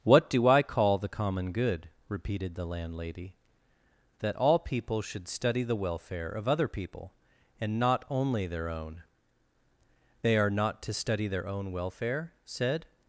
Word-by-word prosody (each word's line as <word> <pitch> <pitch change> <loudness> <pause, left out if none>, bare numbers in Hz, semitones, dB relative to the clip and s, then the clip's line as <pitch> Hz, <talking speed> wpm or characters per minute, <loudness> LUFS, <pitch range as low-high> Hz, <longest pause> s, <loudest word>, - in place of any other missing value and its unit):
"What - - +9
do 125 -2 +5
I 135 +3 +9
call 105 -6 +3
the 100 - -5
common 95 -4 -3
good?" 95 -7 -1 0.2
repeated 100 -3 -5
the 90 - -5
landlady. 85 +2 -8 0.8
"That 105 -1 -2
all 150 +6 +6
people 115 -8 -3
should 100 -3 -8
study 125 +5 0
the 120 -1 0
welfare 90 -3 -5
of 110 +4 -7
other 150 +2 +3
people, 95 -6 -10 0.5
and 110 0 -2
not 125 +1 +3
only 130 -8 0
their 85 -1 -5
own." 80 +1 -8 1.2
"They 115 -1 +5
are 105 -1 +5
not 105 +2 0
to 110 - -5
study 105 -1 0
their 95 -3 -3
own 100 -1 -5
welfare?" 115 - -4
said 135 +6 -1
105 Hz, 155 wpm, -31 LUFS, 90-120 Hz, 1.2 s, What